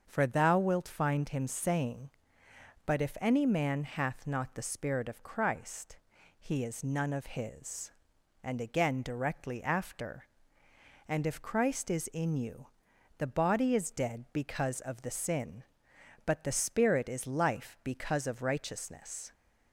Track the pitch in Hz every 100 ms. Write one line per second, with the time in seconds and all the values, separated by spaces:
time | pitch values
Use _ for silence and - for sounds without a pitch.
0 | _ - 135 151 160 180 190 180 - -
1 | 147 143 143 139 131 - - 175 123 117
2 | 139 _ _ _ - - - - - 147
3 | 143 - 214 269 277 180 143 139 143 -
4 | 135 - 147 139 127 - - - 147 135
5 | 117 - - - 214 101 - - - -
6 | _ _ - _ - 147 117 - 135 143
7 | 143 139 - - 110 69 - - - _
8 | _ _ _ _ 127 123 113 165 165 131
9 | 127 123 135 - - 120 131 175 - -
10 | 117 - - _ _ _ _ - - -
11 | - 156 151 - - 220 254 269 - 170
12 | - 165 165 151 117 - 135 _ _ _
13 | _ - 143 165 165 220 254 233 165 -
14 | 123 117 123 151 139 - 135 127 131 120
15 | 123 - - 160 117 101 - _ _ -
16 | - - - 151 - - - - 233 147
17 | 117 127 131 139 170 117 - - 131 127
18 | - 147 135 117 131 147 - 107 - -
19 | - - - _ _ _ _